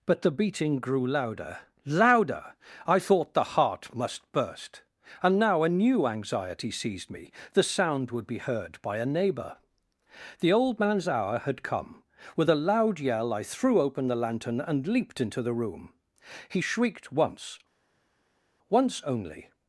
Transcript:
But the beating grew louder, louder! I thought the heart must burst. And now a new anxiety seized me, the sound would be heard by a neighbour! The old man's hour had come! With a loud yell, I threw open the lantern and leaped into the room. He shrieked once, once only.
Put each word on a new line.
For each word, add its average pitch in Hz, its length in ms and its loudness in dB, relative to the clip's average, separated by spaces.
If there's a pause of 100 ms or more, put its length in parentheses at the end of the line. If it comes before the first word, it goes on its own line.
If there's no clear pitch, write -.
But - 180 2
the 175 80 6
beating 151 480 0
grew 127 260 0
louder, 117 540 -4 (260)
louder! 175 680 2 (340)
I 175 100 6
thought 175 360 2
the - 220 0
heart 117 380 2
must - 380 -6
burst. - 500 -4 (400)
And 185 160 4
now 202 260 4
a 165 60 2
new 190 380 2
anxiety 107 640 -4
seized 98 400 -6
me, - 200 -14 (220)
the 190 100 4
sound 147 480 0
would 117 140 -6
be 117 120 -8
heard 107 440 -6
by 104 160 -4
a 117 80 -2
neighbour! 151 520 -2 (840)
The 175 140 4
old 247 260 4
man's 202 280 2
hour 113 320 0
had 135 240 -4
come! - 400 -6 (320)
With 160 140 4
a 165 60 6
loud 196 460 2
yell, 117 320 0
I 104 100 -4
threw 247 380 2
open 139 260 0
the 123 100 2
lantern 117 440 -2
and 143 260 -2
leaped 226 340 -2
into 120 220 -2
the 120 120 -2
room. 90 400 -6 (540)
He 185 120 0
shrieked - 540 -2
once, - 480 -2 (1080)
once 240 340 2
only. 107 480 -6 (180)